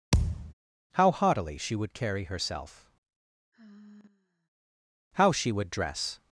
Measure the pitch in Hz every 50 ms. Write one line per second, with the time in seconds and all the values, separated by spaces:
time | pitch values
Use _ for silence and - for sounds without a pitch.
0 | _ _ - - - - - - - - - _ _ _ _ _ _ _ _ -
1 | 185 190 156 - 202 190 156 - 87 78 76 - - - 117 104 107 104 _ -
2 | 127 107 98 98 98 - 95 85 - - 87 73 - - - - - _ _ _
3 | _ _ _ _ _ _ _ _ _ _ _ 233 220 208 202 208 208 208 208 208
4 | 208 202 202 196 190 185 180 _ _ _ _ _ _ _ _ _ _ _ _ _
5 | _ _ _ - 190 196 147 - - 123 107 101 101 87 - 104 87 76 73 -
6 | - - - - _ _ _